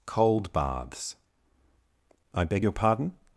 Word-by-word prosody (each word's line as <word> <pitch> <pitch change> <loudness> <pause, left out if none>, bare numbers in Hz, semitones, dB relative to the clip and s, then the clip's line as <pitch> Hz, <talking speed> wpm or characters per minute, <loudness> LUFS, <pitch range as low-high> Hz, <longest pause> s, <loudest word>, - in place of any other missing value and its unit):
Cold 110 -4 +3
baths!" 65 -5 -3 1.2
"I 90 - +1
beg 100 +6 0
your 110 - +4
pardon?" 115 - +1
105 Hz, 105 wpm, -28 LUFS, 80-110 Hz, 1.2 s, your